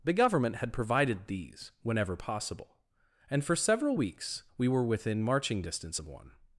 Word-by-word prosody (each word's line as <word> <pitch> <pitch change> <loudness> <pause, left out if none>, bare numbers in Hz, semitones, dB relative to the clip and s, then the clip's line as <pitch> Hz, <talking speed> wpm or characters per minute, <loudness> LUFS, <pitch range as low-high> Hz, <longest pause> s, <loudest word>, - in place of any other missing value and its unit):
The 165 - +2
Government 175 - +4
had 120 -2 -5
provided 120 -4 +2
these 95 -4 -9
whenever 105 -5 0
possible, - - -7 0.5
and 140 +1 +1
for 170 - +3
several 220 - +3
weeks 90 - -3
we 125 0 +2
were 130 -1 +3
within 110 -1 0
marching 125 -5 +1
distance 80 -1 -4
of 80 - -5
one. 70 -3 -17
115 Hz, 165 wpm, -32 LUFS, 95-140 Hz, 0.5 s, Government